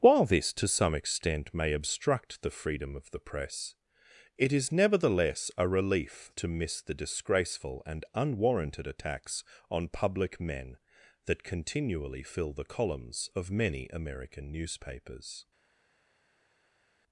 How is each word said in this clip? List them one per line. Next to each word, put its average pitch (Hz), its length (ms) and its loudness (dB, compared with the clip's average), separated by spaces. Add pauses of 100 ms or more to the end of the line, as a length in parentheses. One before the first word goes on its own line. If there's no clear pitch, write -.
While 254 240 10
this 92 280 4
to - 140 0
some 82 280 4
extent 76 580 -2
may 80 200 0
obstruct - 680 -2
the 82 80 -2
freedom 71 460 -6
of - 160 -14
the 71 80 -10
press, - 560 -10 (600)
it 131 160 2
is 139 200 2
nevertheless 156 880 4
a 90 80 4
relief 95 720 0
to - 100 -4
miss 82 340 -2
the 80 140 -6
disgraceful 78 880 -2
and 78 180 -6 (120)
unwarranted 107 720 0
attacks - 560 -8 (260)
on 85 200 -2
public 95 500 -2
men 65 380 -6 (480)
that - 180 -2
continually 80 800 -4
fill 78 280 -4
the 71 140 -8
columns 69 680 -4
of 90 160 -4
many 92 420 -2
American 69 580 -8
newspapers. 67 920 -10 (1700)